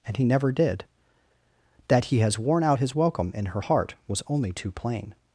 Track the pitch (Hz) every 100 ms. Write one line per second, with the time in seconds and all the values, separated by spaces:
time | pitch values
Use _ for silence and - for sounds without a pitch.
0 | - 104 120 135 135 127 160 95 - _
1 | _ _ _ _ _ _ _ _ - 123
2 | - 123 110 101 117 170 160 139 131 143
3 | 165 - 87 107 98 101 - 147 - -
4 | - 98 - 147 107 87 98 - 117 113
5 | 101 - _